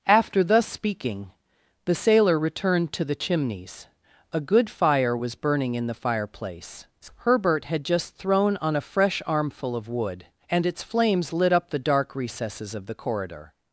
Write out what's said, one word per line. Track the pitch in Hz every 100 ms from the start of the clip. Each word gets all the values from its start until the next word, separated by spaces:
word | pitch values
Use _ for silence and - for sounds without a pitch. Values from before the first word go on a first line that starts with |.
| -
After | 214 - 196
thus | 175 220
speaking | - - 214 196 120 101 95 _ _ _ _ _
the | -
sailor | 170 - 220 202 160
returned | 156 - 190 180 170
to | -
the | 147
Chimneys. | 143 - 170 131 98 92 - - _ _ _ _
A | 165
good | 139 220 233
fire | - 165 139 123 120
was | 120
burning | - 147 147 127
in | 120 117
the |
fireplace. | 117 123 113 107 - 101 85 - - - _ - -
Herbert | - 254 190 156
had | - 165
just | 143 175 -
thrown | - 190 196 202 202
on | 156
a | 151
fresh | - - 196 - -
armful | 156 151 - 127 120
of | 110
wood, | 120 104 90 - _ _
and | 175 175
its | 170
flames | - 226 226 185 165
lit | 165 180
up | 175 _
the | 147
dark | 139 139 135
recesses | 139 123 - 110 - 107
of | 107 98
the |
corridor. | 110 131 107 92 78 76 _ _